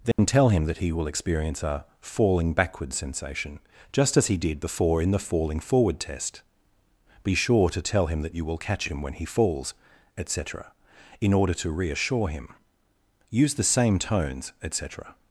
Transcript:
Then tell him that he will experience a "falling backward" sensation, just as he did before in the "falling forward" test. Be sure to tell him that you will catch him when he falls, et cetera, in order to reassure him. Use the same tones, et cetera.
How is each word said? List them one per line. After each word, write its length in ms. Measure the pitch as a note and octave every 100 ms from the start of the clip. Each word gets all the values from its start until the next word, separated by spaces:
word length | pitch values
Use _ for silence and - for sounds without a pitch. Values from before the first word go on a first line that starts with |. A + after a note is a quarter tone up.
Then 220 | - A2+
tell 240 | G2+ C3+ C3
him 160 | F#2
that 140 | D#2 D#2+
he 120 | F2
will 140 | E2
experience 560 | D2+ D2+ - D#2+ D#2 D2+
a 240 | D#2 C#2+ - _
"falling 540 | - - G#2 F2+ E2
backward" 380 | E2 F2+ - C#2+
sensation, 680 | - C#2 - C#2 C#2 D2+ D2 _ - -
just 240 | - C3+ D3+
as 100 | -
he 100 | F#2
did 220 | E2 D2+
before 400 | E2+ - F2 E2
in 120 | F2
the 80 | G2
"falling 400 | - E2+ D#2+ D#2
forward" 400 | - B2+ G#2+ D2+
test. 420 | - C2 - - _ _ _ _ _ _ _ -
Be 120 | -
sure 340 | F#2+ - A#2 F2
to 140 | F2
tell 240 | - G2+ E2
him 140 | D#2+
that 100 | D#2
you 100 | E2+
will 140 | D#2 D#2+
catch 320 | - G2 -
him 140 | C#2+
when 100 | C#2+
he 120 | -
falls, 500 | E2 - G#2+ D2 B1+ - _ _ _ -
et 100 | F2
cetera, 460 | - - - - _ _ - - -
in 140 | G#2
order 200 | G2 F#2+
to 160 | E2+ F2
reassure 600 | D#2+ F2 C#2+ - B2 F#2+
him. 260 | D2 A#1+ - _ _ _ _ _ _ _
Use 240 | A2 D3
the 100 | -
same 360 | G2+ - A#2+ F#2+
tones, 540 | - G#2 D2 C2 - _
et 100 | D#2
cetera. 420 | - C#2 - - - _